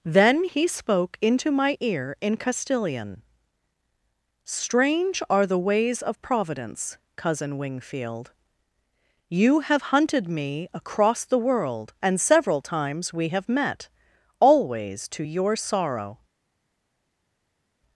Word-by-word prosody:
Then 210 - +6
he 350 -2 0
spoke 180 - -1
into 250 +7 +2
my 275 0 +2
ear 150 - -3
in 210 +2 0
Castilian: 185 - -3 1.2
"Strange 310 +10 +1
are 200 +1 +4
the 190 -2 0
ways 220 +5 +1
of 225 -1 -5
Providence, 155 - -4 0.2
Cousin 150 -4 -4
Wingfield. 125 -3 -8 1.0
You 235 - +4
have 295 -2 +1
hunted 275 - +2
me 150 +1 -5
across 210 +6 +1
the 255 - +2
world, 200 - -2
and 185 -2 +2
several 310 - +5
times 155 +3 -4
we 165 -1 -2
have 190 +4 -4
met, 280 +4 -1 0.5
always 115 - +4
to 160 - -7
your 185 +7 -1
sorrow. 125 - -3
195 Hz, 110 wpm, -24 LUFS, -, 1.2 s, Then